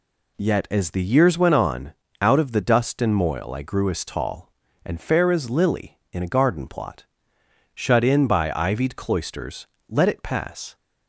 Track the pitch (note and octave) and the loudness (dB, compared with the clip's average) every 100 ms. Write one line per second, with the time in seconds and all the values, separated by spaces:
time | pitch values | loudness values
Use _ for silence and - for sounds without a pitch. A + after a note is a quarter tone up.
0 | _ _ _ - G2+ G#2 - G#2 E2+ G2 | _ _ _ -4 0 0 0 -2 -2 -2
1 | F#2 C3 F3 E3+ F3 C#3+ F2 B1 C#2 - | 2 6 6 4 2 4 2 -2 -10 -16
2 | _ _ G2+ C#3 C#3 A2+ F2+ A#2 A#2+ - | _ _ 2 2 2 -2 2 2 2 -2
3 | A#2 G#2 E2+ C2 G#1 C2+ D2 G2 G2 F2 | 0 2 0 -2 -8 -10 -4 -2 0 -2
4 | - - A1 - _ _ _ _ - E2+ | -6 -6 -6 -8 _ _ _ _ -8 -8
5 | - D#3 F3+ F3 A#2+ C3+ F3+ G2 - _ | 0 2 2 0 -2 0 0 0 -8 _
6 | _ F2+ F2 C3 C3 E2 C2 - G#1 - | _ -6 -2 2 0 -2 -10 -10 -12 -14
7 | _ _ _ _ _ _ _ - - A#2+ | _ _ _ _ _ _ _ -10 2 4
8 | B2 C#3+ C3 F2+ D#2+ - E2+ G#2+ B2+ - | 4 2 4 2 0 -2 -2 0 -4 -4
9 | - F#2 - C#2 C2 - - _ _ A2 | -2 -2 -2 -10 -10 -12 -20 _ _ 0
10 | F#3+ - - B2 - - - _ _ _ | 0 0 -6 -6 -8 -14 -18 _ _ _